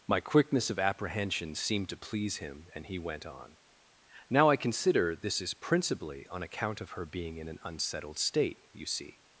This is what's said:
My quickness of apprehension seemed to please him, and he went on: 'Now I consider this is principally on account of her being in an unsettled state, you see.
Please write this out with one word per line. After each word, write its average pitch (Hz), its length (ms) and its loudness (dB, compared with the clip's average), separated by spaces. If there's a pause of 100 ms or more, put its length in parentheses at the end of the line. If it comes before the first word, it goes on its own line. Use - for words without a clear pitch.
My 98 120 4
quickness 135 500 4
of 98 100 -2
apprehension 95 760 0
seemed 101 340 0
to 85 80 -8
please 104 400 -4
him, 76 360 -10
and 76 140 -10
he 95 100 -6
went 80 260 -6
on: 67 340 -14 (720)
'Now 147 180 10
I 143 60 8
consider 117 600 2
this 101 240 -4
is 90 140 -4
principally 85 760 -2
on 90 120 -6
account 107 400 -4
of 95 100 -10
her 92 140 -6
being 82 320 -6
in 80 100 -8
an 80 160 -10
unsettled 78 540 -6
state, - 560 -2
you 78 140 -12
see. - 340 -10 (180)